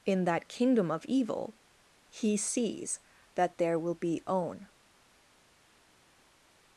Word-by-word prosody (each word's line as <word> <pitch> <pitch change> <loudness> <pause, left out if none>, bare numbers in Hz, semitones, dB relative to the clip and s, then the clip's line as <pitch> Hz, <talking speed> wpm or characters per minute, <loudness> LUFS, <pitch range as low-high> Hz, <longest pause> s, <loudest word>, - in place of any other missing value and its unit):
In 190 -3 +2
that 170 -2 +1
kingdom 245 -8 +4
of 160 +1 -2
evil 260 -1 -1 0.5
he 210 -3 0
sees 230 +3 -1 0.3
that 180 -1 +1
there 165 -1 +3
will 170 +1 -2
be 170 -1 -2
own. 190 +2 -2
185 Hz, 105 wpm, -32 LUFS, 170-215 Hz, 0.5 s, kingdom